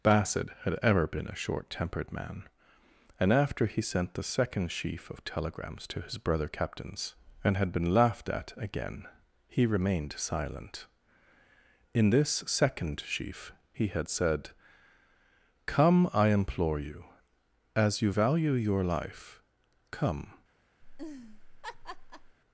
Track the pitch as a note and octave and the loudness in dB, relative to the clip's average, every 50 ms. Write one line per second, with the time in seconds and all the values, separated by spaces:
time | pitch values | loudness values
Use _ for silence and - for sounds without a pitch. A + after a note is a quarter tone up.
0 | _ G#2+ G#2+ G#2+ F#2+ - - F2+ - - - - - - E2 - - A#2 G2+ F#2 | _ 6 6 6 4 2 -2 -4 -4 -4 -10 -6 -4 -4 -2 2 4 4 4 4
1 | D#2+ D#2+ - - - - - - - - F2+ - - _ - - F2 F2 - F2 | 4 2 -2 -6 -6 -6 -8 -6 -4 -4 -4 -4 -6 _ -6 -6 -4 -4 -4 -6
2 | D2+ - - - - - - - - - _ _ _ _ _ _ _ _ _ _ | -6 -6 -8 -8 -8 -8 -10 -12 -14 -16 _ _ _ _ _ _ _ _ _ _
3 | _ _ _ _ F#2+ F#2 A2+ C#3 C#3+ C#3 - - A#2 G#2+ - - G#2+ - - F#2 | _ _ _ _ 4 4 6 4 4 0 0 0 0 0 0 -4 -4 -2 -2 -2
4 | F2 F2 _ - F#2 - - - B2 - - G#2 F2+ E2 - - - E2+ E2 E2+ | -2 -2 _ -8 -8 -4 0 0 0 0 0 -4 -4 -2 -4 -6 -6 -6 -6 -8
5 | - - - - _ - - F2 D#2+ D#2 - - - - - - - - - G2+ | -10 -14 -16 -12 _ -8 -6 -4 -4 -4 -6 -8 -12 -10 -12 -14 -12 -10 -8 -8
6 | - - - - _ - D#2+ D#2+ D2+ D2+ - - E2+ D#2 - - - - - - | -8 -8 -12 -6 _ 0 0 2 0 -4 -2 -4 -4 -4 -4 -12 -12 -12 -10 -10
7 | - - - - - - - - - G#2 G2 G2 G2+ F2 F2 F2+ E2+ F2 F#2 A2 | -12 -12 -12 -18 -20 -20 -20 -2 0 0 2 2 0 0 0 0 2 4 6 6
8 | A#2+ A#2 G2+ - - - - G2+ - - - - A2+ - - - - G1+ - - | 6 4 2 -2 -6 -6 -6 -6 -6 -10 -12 -10 -10 -8 -6 -6 -6 -6 -8 -12
9 | - - - _ _ _ _ _ _ _ - - B2 A2+ G#2+ F#2 F#2 G2+ F#2+ E2 | -14 -18 -20 _ _ _ _ _ _ _ 0 2 2 4 4 2 2 2 2 0
10 | D2 C#2+ - - - - - D#2 D2+ C2 B1+ C2 G#1 - - - - _ _ _ | -2 -6 -6 -8 -6 -4 -2 -4 -4 -4 -6 -10 -12 -12 -14 -16 -16 _ _ _
11 | _ _ _ _ _ _ _ _ _ _ _ _ _ _ _ _ _ _ _ A#2 | _ _ _ _ _ _ _ _ _ _ _ _ _ _ _ _ _ _ _ 4
12 | A2 G2+ G#2+ C#3 D3+ - - - - - - - D3 C3+ - - F2+ - - - | 4 6 6 4 4 2 -2 -4 -4 -4 0 2 2 0 0 -4 -6 -6 -6 -8
13 | - - - - - - - - - - - _ _ _ _ - A2+ G2+ - E2 | -8 -8 -8 -6 -6 -8 -10 -12 -16 -18 -20 _ _ _ _ -2 -2 -2 0 -4
14 | D#2 - - - F2+ E2 D#2 D2+ - - - _ _ - - _ _ _ _ _ | -4 -4 -2 0 0 0 0 0 -4 -12 -20 _ _ -20 -20 _ _ _ _ _
15 | _ _ _ _ _ _ _ _ _ _ _ _ _ - - - D3 E3+ F3+ F3+ | _ _ _ _ _ _ _ _ _ _ _ _ _ -2 2 4 6 8 8 6
16 | F3+ - - G#2+ G#2 G#2+ G#2 G2+ F#2+ - - - F2 D#2+ D#2 D2 C#2+ D2 D2 F2 | 6 4 4 4 6 6 6 4 2 0 0 0 2 2 2 -2 -4 -6 -10 -14
17 | E2+ - - _ _ _ _ _ _ _ _ _ _ _ _ A2 G#2+ G#2 G2+ - | -16 -20 -20 _ _ _ _ _ _ _ _ _ _ _ _ 2 4 4 2 2
18 | A2+ G#2 F#2 G#2 G#2+ A#2+ D3+ E3+ D#3 D3+ C3+ B2 A2 G#2+ G2 G2 F#2 F2 E2+ D2 | 0 2 4 4 4 4 4 2 2 2 2 2 2 2 2 2 2 2 0 0
19 | - - - - - - - - _ _ _ _ _ _ _ _ _ _ - - | -2 -6 -12 -16 -20 -20 -20 -20 _ _ _ _ _ _ _ _ _ _ -6 -2
20 | D#3 A2+ D#2 C#2+ C#2+ - - _ _ _ _ _ _ _ _ _ - - - - | -2 -2 -2 -4 -6 -12 -16 _ _ _ _ _ _ _ _ _ -16 -14 -12 -10
21 | D4 D#4 D4 C4 A#3+ A3 G#3+ - - - - - - A#4 B4 - - E4 F#4 - | -10 -12 -12 -14 -16 -16 -16 -16 -16 -16 -18 -14 -14 -14 -14 -12 -12 -12 -12 -12
22 | - - - D4+ - - _ _ _ _ | -14 -16 -16 -18 -20 -20 _ _ _ _